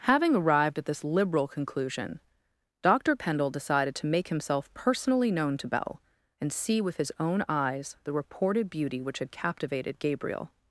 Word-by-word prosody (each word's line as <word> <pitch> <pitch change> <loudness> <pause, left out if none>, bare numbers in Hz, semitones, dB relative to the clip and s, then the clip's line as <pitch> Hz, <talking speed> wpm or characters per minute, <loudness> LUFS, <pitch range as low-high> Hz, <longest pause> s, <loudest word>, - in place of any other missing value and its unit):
Having 290 +4 +6
arrived 155 -5 +4
at - - -6
this 150 0 -4
liberal 160 -2 +2
conclusion, 140 -2 -5 0.6
Doctor 305 -2 +5
Pendle 150 - 0
decided 140 -1 +1
to 150 - -3
make 170 +4 +1
himself 150 -4 -2
personally 255 -1 +2
known 150 -7 0
to 120 - -6
Bell 120 0 -3 0.4
and 150 - -2
see 220 +8 +1
with 180 -5 -3
his 150 -3 -1
own 175 +5 +1
eyes 140 -2 -1
the 145 - -5
reported 190 +9 0
beauty 150 -7 -3
which 135 +1 -6
had 130 - -5
captivated 135 0 -4
Gabriel. 145 -2 -3
150 Hz, 165 wpm, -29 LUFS, 140-185 Hz, 0.6 s, Having